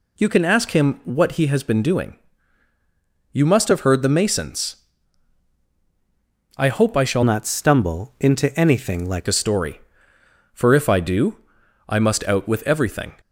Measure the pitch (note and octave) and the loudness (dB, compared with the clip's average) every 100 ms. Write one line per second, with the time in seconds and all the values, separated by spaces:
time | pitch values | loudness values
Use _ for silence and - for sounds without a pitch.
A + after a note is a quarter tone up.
0 | _ _ G#3 G3 E3 A3+ - D#3+ C#3+ C3+ | _ _ 0 0 2 0 0 0 0 -2
1 | - B2+ F3 - D3+ C#3 - A2 A2 F3+ | -8 0 0 0 -2 -2 0 0 0 -2
2 | A1 - _ _ _ _ _ _ _ _ | -6 -14 _ _ _ _ _ _ _ _
3 | _ _ _ B2 D3 G#3+ - F#3+ C3+ C3+ | _ _ _ -2 2 2 2 2 2 2
4 | C3 D3+ G#3 - D2+ - - - _ _ | 2 2 0 -2 -6 -8 -10 -12 _ _
5 | _ _ _ _ _ _ _ _ _ _ | _ _ _ _ _ _ _ _ _ _
6 | _ _ _ _ _ - C#3 - A3+ C#3 | _ _ _ _ _ -4 -4 0 0 2
7 | C3 B2+ A#2+ G#2+ - - - C#3+ F2 D#2+ | -2 2 2 0 -4 -2 2 2 2 -6
8 | G#2+ _ C#3 C3+ C#3 D#3+ E3 B2 - F2 | -12 _ 0 2 -2 0 2 2 -2 -6
9 | F2+ F#2 - F#2+ G#2+ G#2 D#2 - _ _ | -4 -6 -4 -4 -2 -2 -2 -8 _ _
10 | _ _ _ _ _ - A#2+ C#3+ - G2 | _ _ _ _ _ 0 2 4 2 0
11 | E2+ F2+ C3+ - _ _ _ _ - G#2+ | 0 -2 -2 -4 _ _ _ _ -6 0
12 | A2 G#2+ - G2 G2+ A2 - D#3 A2 - | 0 -2 -2 -2 -2 -4 -2 -2 -2 -4
13 | - - _ | -14 -18 _